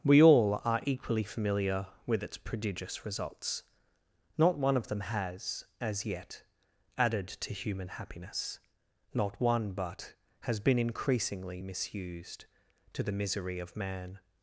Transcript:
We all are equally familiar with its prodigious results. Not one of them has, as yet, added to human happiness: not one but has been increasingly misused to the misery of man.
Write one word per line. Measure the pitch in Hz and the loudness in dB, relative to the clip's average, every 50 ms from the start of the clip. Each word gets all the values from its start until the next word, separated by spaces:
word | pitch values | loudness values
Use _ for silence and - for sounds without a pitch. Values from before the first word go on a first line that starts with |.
| - | 6
We | 143 143 143 | 8 10 10
all | 156 165 151 123 110 101 101 104 - | 12 12 10 10 8 4 2 2 2
are | 117 113 113 - | 0 0 2 0
equally | 139 135 127 - - 117 110 104 | -2 -2 -2 -2 0 0 0 0
familiar | - - - 104 104 101 101 98 95 95 95 95 - - - _ | -2 -4 -2 0 0 2 2 2 0 0 -2 -4 -6 -14 -14 _
with | - 117 98 104 | -2 0 0 0
its | - - | -6 -10
prodigious | - _ - - 110 107 104 92 - 90 - - - - | -10 _ -6 -6 -4 -4 -4 -4 -6 -8 -10 -10 -8 -8
results. | 107 98 - 92 76 - _ - - - - - _ _ _ _ _ _ _ _ _ _ _ _ _ _ | -8 -6 -4 -6 -6 -8 _ -8 -8 -8 -8 -10 _ _ _ _ _ _ _ _ _ _ _ _ _ _
Not | - 156 180 165 | 4 4 4 4
one | 147 135 135 135 | 4 2 4 4
of | 127 110 | 2 0
them | - 110 101 | 0 -4 -4
has, | 101 101 113 104 95 90 90 95 - - - - - _ _ _ | -4 -4 -2 -2 -2 -4 -6 -8 -8 -8 -8 -8 -14 _ _ _
as | 123 113 104 98 - | -4 -4 -4 -4 -4
yet, | 113 92 85 - - - - - _ _ _ _ _ _ _ _ _ _ | -4 -6 -6 -8 -14 -16 -18 -18 _ _ _ _ _ _ _ _ _ _
added | - 123 117 113 104 92 | 0 0 2 2 -2 -4
to | - - - - - 101 | -6 -8 -10 -8 -8 -8
human | - - 107 98 95 92 | -6 -4 -4 -4 -4 -6
happiness: | 90 - - 101 - - 87 87 - - - - - - - _ _ _ _ _ _ _ _ _ _ - | -8 -8 -10 -10 -10 -10 -12 -12 -10 -8 -8 -8 -8 -12 -14 _ _ _ _ _ _ _ _ _ _ -2
not | 123 104 101 - - | -2 -2 -2 -2 0
one | 123 120 120 117 110 101 92 | 2 2 2 2 0 -2 -4
but | 101 92 87 87 - - - - _ _ _ _ _ | -4 -6 -6 -6 -10 -14 -16 -16 _ _ _ _ _
has | - - 117 104 | -4 -4 -4 0
been | 104 139 127 123 | 2 2 2 4
increasingly | 117 117 110 - - - 131 117 - - 101 95 95 90 90 92 | 2 0 -2 -2 0 0 0 0 0 -4 -6 -6 -6 -8 -8 -8
misused | 95 95 92 - - - - 101 92 90 87 85 87 - - - - _ _ _ _ _ _ _ _ - | -8 -8 -8 -8 -8 -6 -6 -6 -6 -6 -8 -10 -10 -14 -16 -18 -18 _ _ _ _ _ _ _ _ -10
to | - - | -6 -4
the | 110 104 | -2 -2
misery | 101 101 104 98 - 101 90 92 92 90 | -2 -2 -2 -2 -2 -4 -4 -4 -4 -6
of | 87 87 - | -6 -8 -6
man. | 107 98 95 95 92 92 90 95 101 _ _ _ _ | -6 -4 -4 -4 -6 -6 -10 -12 -14 _ _ _ _